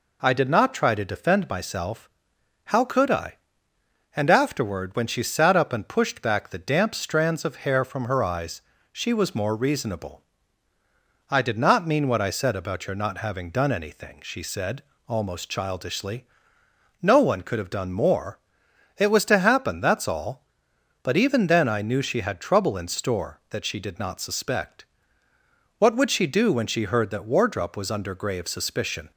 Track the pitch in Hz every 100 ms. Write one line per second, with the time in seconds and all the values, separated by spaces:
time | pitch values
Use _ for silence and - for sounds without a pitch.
0 | _ _ 131 131 131 165 180 - 139 104
1 | 98 98 - 202 165 92 - 98 87 117
2 | - _ _ _ _ _ - 220 240 254
3 | 277 - - - _ _ _ _ _ _
4 | _ - 147 214 285 - 107 95 92 120
5 | 117 - - - 160 190 147 117 - -
6 | 226 - 117 104 - 92 - 147 220 -
7 | - 156 160 160 160 - 143 131 131 135
8 | 120 131 95 87 85 - _ _ _ -
9 | 233 226 190 113 104 110 131 147 113 87
10 | 73 - _ _ _ _ _ _ _ _
11 | _ _ _ 139 123 107 151 240 165 151
12 | 139 117 98 - 135 98 90 92 - 98
13 | 104 92 110 92 87 123 143 101 76 -
14 | 76 - - 90 87 104 92 139 _ _
15 | - 113 101 87 - - 98 92 92 -
16 | 98 120 _ _ _ _ _ _ _ _
17 | 175 269 190 92 - 113 92 104 92 92
18 | 160 120 82 - _ _ _ _ _ -
19 | 202 214 - 208 190 262 262 82 131 175
20 | - 80 85 135 _ _ _ _ _ _
21 | - 147 269 269 180 170 135 104 107 131
22 | 139 120 101 95 - - 180 95 85 -
23 | 139 110 73 - _ 107 - 107 101 87
24 | 92 90 - - - 120 76 - - _
25 | _ _ _ _ _ _ _ _ 226 226
26 | 277 - 165 190 233 127 104 - 101 120
27 | 107 107 107 147 233 - 87 - 98 107
28 | 98 90 104 92 85 - - - 110 -
29 | 76